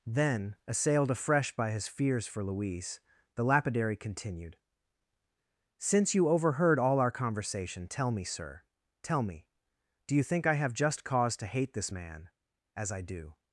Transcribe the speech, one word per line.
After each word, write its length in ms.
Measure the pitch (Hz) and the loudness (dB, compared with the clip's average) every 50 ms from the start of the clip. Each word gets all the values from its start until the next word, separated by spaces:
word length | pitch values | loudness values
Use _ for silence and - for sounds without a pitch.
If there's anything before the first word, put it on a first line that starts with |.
| _ | _
Then, 500 | 117 113 139 151 147 127 107 98 104 104 _ _ | -4 0 2 2 2 2 0 -2 -6 -8 _ _
assailed 440 | - 117 - - 151 147 147 143 127 | -6 -4 0 2 4 4 4 4 2
afresh 440 | 127 - - - 151 143 127 - - | 0 -2 2 2 2 2 2 0 -4
by 160 | - 117 110 | -4 -2 -2
his 160 | 110 107 98 | -2 -4 -6
fears 400 | - - - 139 135 131 117 104 | -8 -4 -2 0 2 2 0 -2
for 160 | - - 110 101 | -4 -6 -6 -4
Louise, 560 | 95 95 98 104 98 90 87 87 - - - _ _ _ _ _ _ _ | -4 -2 -2 -2 -4 -4 -6 -8 -10 -12 -14 _ _ _ _ _ _ _
the 80 | - 117 | -2 2
lapidary 520 | 127 139 143 - 143 117 117 113 110 107 | 4 4 4 4 2 -2 0 0 0 -2
continued: 640 | - - 113 95 - - 110 90 85 85 82 87 _ _ _ _ _ _ _ _ _ _ _ _ _ _ _ _ _ _ _ _ _ _ _ _ | -4 -6 -10 -10 -8 -8 -10 -10 -8 -12 -14 -16 _ _ _ _ _ _ _ _ _ _ _ _ _ _ _ _ _ _ _ _ _ _ _ _
"Since 380 | _ - - - 202 208 - - | _ -2 2 4 4 4 4 4
you 120 | 196 175 | 4 4
overheard 520 | 151 165 170 160 160 131 135 175 170 156 131 | 6 4 4 4 2 2 4 4 6 6 6
all 200 | 123 131 139 139 | 4 4 4 4
our 120 | 127 123 | 2 2
conversation, 760 | - - 131 117 107 104 101 - - 101 92 87 - 95 87 | 0 -2 -4 -2 -2 -4 -4 -4 -6 -6 -6 -6 -8 -10 -10
tell 240 | 85 - - 135 123 | -8 -4 -2 -2 0
me, 120 | 117 101 90 | 0 -2 -4
sir, 400 | - - - 85 71 67 - _ _ _ _ _ _ _ _ - | -6 -8 -8 -10 -12 -12 -16 _ _ _ _ _ _ _ _ -6
tell 200 | - 170 143 117 | -2 -2 0 0
me, 240 | 98 85 76 _ _ _ _ _ _ _ _ _ _ _ _ _ | -2 -6 -10 _ _ _ _ _ _ _ _ _ _ _ _ _
do 80 | - 139 | 0 2
you 80 | 147 131 | 2 2
think 220 | - 175 175 - | 2 0 0 2
I 100 | 165 156 | 2 2
have 180 | 143 151 127 117 | 2 0 -2 0
just 300 | 107 147 151 143 - _ | 0 0 0 0 -2 _
cause 340 | - 135 123 120 120 - | 0 2 2 2 2 0
to 80 | - 117 | -4 -8
hate 280 | 95 110 131 135 - - | -4 -2 -2 -2 -2 -4
this 200 | 107 95 - | -6 -6 -6
man, 380 | 101 90 87 82 80 80 82 87 _ _ _ _ _ _ _ _ _ | -6 -8 -10 -12 -14 -14 -16 -18 _ _ _ _ _ _ _ _ _
as 160 | - 107 95 | -8 -6 -6
I 100 | 104 95 | -6 -6
do? 340 | 92 87 95 85 78 76 76 _ _ _ | -6 -8 -8 -8 -8 -12 -16 _ _ _